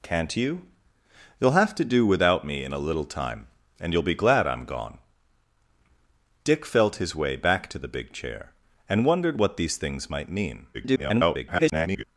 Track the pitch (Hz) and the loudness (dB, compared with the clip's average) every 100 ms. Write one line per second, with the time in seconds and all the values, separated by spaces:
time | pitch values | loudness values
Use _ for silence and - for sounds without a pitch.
0 | - 85 80 110 127 175 - _ _ _ | -2 -2 -2 -2 -4 -4 -12 _ _ _
1 | _ - - _ 127 160 214 - 117 123 | _ -20 -20 _ 2 4 2 0 0 2
2 | 110 90 87 90 73 71 67 71 73 80 | 4 4 4 4 0 -6 -6 -4 -2 -2
3 | 73 80 64 55 55 _ _ _ 85 85 | -4 -6 -6 -8 -16 _ _ _ -2 0
4 | 80 82 107 131 78 62 62 64 55 - | 0 2 4 4 2 -4 -6 -8 -8 -14
5 | _ _ _ _ _ _ _ _ _ _ | _ _ _ _ _ _ _ _ _ _
6 | _ _ _ _ - 151 - 117 104 - | _ _ _ _ 0 0 2 4 4 2
7 | 87 78 73 65 82 92 - - 67 64 | -6 -2 -4 0 0 0 -2 -12 -10 -10
8 | 58 - 62 55 - _ _ _ _ 104 | -10 -12 -10 -12 -16 _ _ _ _ 2
9 | 131 175 170 139 101 - 82 - 76 69 | 4 4 0 2 0 2 -4 -2 -6 -6
10 | - 71 71 95 90 53 - - - 131 | -8 -8 -6 -6 -6 -8 -14 -12 -2 -2
11 | - 117 85 67 62 92 156 78 82 95 | 2 2 2 0 -4 0 0 0 -2 -4
12 | - | -8